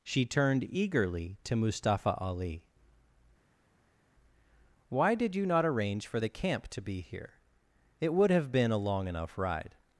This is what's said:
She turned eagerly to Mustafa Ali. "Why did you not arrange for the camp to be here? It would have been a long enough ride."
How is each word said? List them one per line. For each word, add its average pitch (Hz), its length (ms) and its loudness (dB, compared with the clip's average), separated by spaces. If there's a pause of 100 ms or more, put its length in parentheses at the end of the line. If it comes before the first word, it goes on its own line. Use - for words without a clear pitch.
She 131 220 0
turned 135 380 2
eagerly 98 800 -2
to - 120 -2
Mustafa 107 640 0
Ali. 90 440 -6 (2250)
"Why 170 260 2
did 220 200 -2
you 196 100 0
not 165 200 4
arrange 104 420 0
for 117 120 -4
the 110 100 0
camp - 400 -4
to - 120 -8
be 98 200 -6
here? 90 340 -12 (680)
It 160 140 0
would 196 160 6
have 160 200 4
been 120 200 4
a 110 80 2
long 98 300 0
enough 82 280 -4
ride." 90 380 -4 (240)